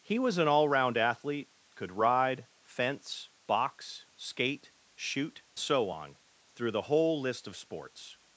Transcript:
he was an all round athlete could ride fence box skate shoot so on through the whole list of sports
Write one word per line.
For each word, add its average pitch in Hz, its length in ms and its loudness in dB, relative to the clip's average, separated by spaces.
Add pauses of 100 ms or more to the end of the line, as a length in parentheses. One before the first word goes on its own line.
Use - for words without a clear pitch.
he 214 160 -2
was 247 200 2
an 160 100 4
all 151 200 6
round 131 300 4
athlete 127 520 0 (260)
could 92 160 -8
ride 127 560 2 (120)
fence - 720 -6 (180)
box - 580 -2 (100)
skate - 560 -6 (240)
shoot - 460 -6 (160)
so 123 320 0
on 76 280 -10 (360)
through 120 200 -4
the 101 120 0
whole 156 380 2
list 127 260 -6
of 95 80 -14
sports - 640 -16 (180)